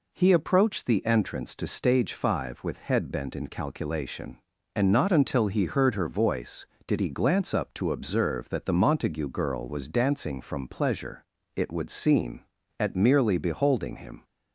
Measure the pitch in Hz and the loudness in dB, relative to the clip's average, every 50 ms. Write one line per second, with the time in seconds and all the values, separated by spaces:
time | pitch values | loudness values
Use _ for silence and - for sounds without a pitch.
0 | _ _ _ - 180 190 180 165 - - - 185 208 220 - - - - 113 95 | _ _ _ 2 4 4 4 4 2 2 4 4 4 4 0 -4 0 2 0 2
1 | - 113 117 113 95 - - 69 62 - - - - - - - - 127 127 131 | 4 4 2 2 2 0 -4 -6 -6 -6 -6 -6 -6 -6 -6 0 0 2 2 2
2 | 110 - - - - 117 95 76 65 62 60 - - 87 76 - - - 131 117 | 0 -2 -4 -2 0 0 0 0 -2 -6 -10 -6 -6 -6 -6 -6 -4 0 0 0
3 | 85 67 78 78 69 65 - 76 73 - - - 78 71 - - 76 73 80 78 | 0 -2 -4 -4 -4 -4 -6 -6 -8 -6 -6 -6 -6 -6 -4 -6 -4 -2 -2 -2
4 | 69 67 - - 58 58 62 _ _ _ _ _ _ _ _ 104 101 95 101 120 | -4 -6 -8 -10 -10 -12 -12 _ _ _ _ _ _ _ _ 2 2 4 4 4
5 | 160 196 185 151 131 - - 127 110 101 101 110 92 78 - 139 135 131 110 104 | 4 4 4 2 2 4 2 2 2 2 2 0 0 2 2 2 2 2 2 0
6 | 87 69 64 95 113 104 73 62 60 - - - - _ _ _ _ - 107 - | -2 -2 0 0 2 2 0 -2 -6 -10 -14 -16 -16 _ _ _ _ -2 0 0
7 | 101 80 69 - 92 127 175 196 185 - - 92 71 _ _ - 95 82 73 69 | 0 -2 0 0 2 2 2 2 0 0 -2 -2 -2 _ _ -4 -2 -2 -2 -2
8 | 71 71 92 113 104 80 67 62 62 - - 78 - - 87 90 104 131 160 151 | -4 -2 0 0 0 0 0 -4 -4 -4 -6 -4 -2 0 2 4 4 2 2 0
9 | - 104 76 78 73 67 - 90 82 71 65 60 60 62 73 73 65 73 80 120 | 0 -2 -2 -2 -6 -4 -2 -2 -2 -2 -2 -4 -6 -6 -6 -6 -6 -2 0 0
10 | 123 139 143 - - 82 69 65 - - 76 71 67 - - - 147 135 110 - | 0 0 0 -2 -4 -6 -6 -6 -6 -6 -6 -6 -6 -8 -6 -2 -2 -2 -2 -4
11 | - 57 53 - _ _ _ _ _ _ _ 98 92 - 85 85 78 - - - | -6 -12 -12 -14 _ _ _ _ _ _ _ -4 -4 -2 -2 -6 -6 -6 -8 -2
12 | - 151 151 107 67 58 58 - _ _ _ _ _ _ _ _ 110 101 92 92 | 2 2 4 4 2 -2 -8 -12 _ _ _ _ _ _ _ _ -4 -2 2 4
13 | 98 120 139 143 123 110 92 82 76 87 76 - 143 143 135 98 - 62 57 - | 4 6 6 4 4 2 2 2 0 -2 -2 2 2 2 2 0 -2 -6 -8 -10
14 | 60 60 57 - _ _ _ _ _ _ | -12 -14 -14 -16 _ _ _ _ _ _